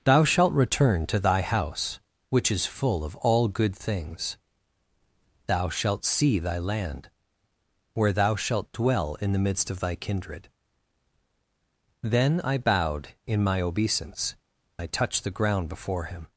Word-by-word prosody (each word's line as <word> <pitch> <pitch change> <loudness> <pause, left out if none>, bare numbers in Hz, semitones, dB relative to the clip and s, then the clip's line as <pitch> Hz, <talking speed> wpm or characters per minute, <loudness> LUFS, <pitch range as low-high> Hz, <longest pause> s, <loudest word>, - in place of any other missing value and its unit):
Thou 135 +4 +8
shalt 175 +4 +5
return 125 - +3
to 105 - 0
thy 95 -1 +3
house - - -2 0.3
which 125 -2 +3
is 95 -6 +1
full 115 - -2
of 75 - -8
all 115 0 +3
good 105 -1 -1
things, 85 -6 -5 1.1
thou 90 0 0
shalt 100 +4 -1
see 140 -9 +3
thy 85 +1 -3
land, 95 -2 -5 0.8
where 105 -2 +2
thou 100 +2 +2
shalt 105 0 -2
dwell 115 -11 0
in 100 +4 -3
the 100 - +1
midst 100 0 +1
of 95 - -6
thy 90 -1 -2
kindred.' 95 +1 -7 1.5
"Then 125 +9 +2
I 135 -4 0
bowed, 85 - 0 0.2
in 105 -2 +1
my 95 -1 +1
obeisance, 105 +5 -1 0.4
I - - -8
touched - - 0
the 100 - -4
ground 100 -3 -1
before 90 0 -5
him. 85 0 -12
100 Hz, 145 wpm, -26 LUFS, 90-115 Hz, 1.5 s, Thou